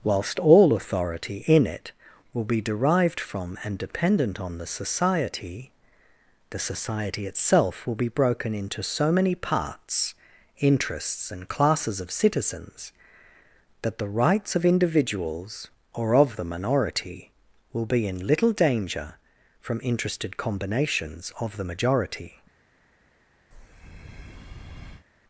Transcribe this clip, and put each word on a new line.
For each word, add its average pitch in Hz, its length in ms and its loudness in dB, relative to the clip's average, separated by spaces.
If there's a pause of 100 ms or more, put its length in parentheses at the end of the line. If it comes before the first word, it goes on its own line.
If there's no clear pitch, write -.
Whilst 101 360 0
all 165 340 10
authority 90 720 -4
in 156 220 8
it - 240 -8 (420)
will 117 100 -2
be 110 180 0
derived 143 580 2
from 92 440 -6
and 104 140 -4
dependent 147 600 0
on 87 180 -6
the 85 80 -8
society, 123 1080 -4 (760)
the 98 100 -8
society 104 680 -4
itself 101 580 2
will 120 100 -2
be 120 120 -2
broken 120 480 0
into 101 260 -6
so 151 300 0
many 185 240 2
parts, - 800 -4 (440)
interests, - 720 0
and 92 160 -12
classes 143 540 0
of 90 80 -10
citizens, - 840 -2 (920)
that 113 160 -2
the 101 100 -4
rights 135 460 2
of 175 100 2
individuals, 123 1000 0 (260)
or 117 220 2
of 131 240 6
the 90 80 -6
minority, 90 880 -4 (400)
will 117 140 -2
be 113 200 2
in 92 200 -4
little 214 260 4
danger 95 640 0 (440)
from 117 220 -4
interested 113 540 -4
combinations 98 1040 -4
of 110 160 -4
the 98 80 -4
majority. 95 760 -2 (3000)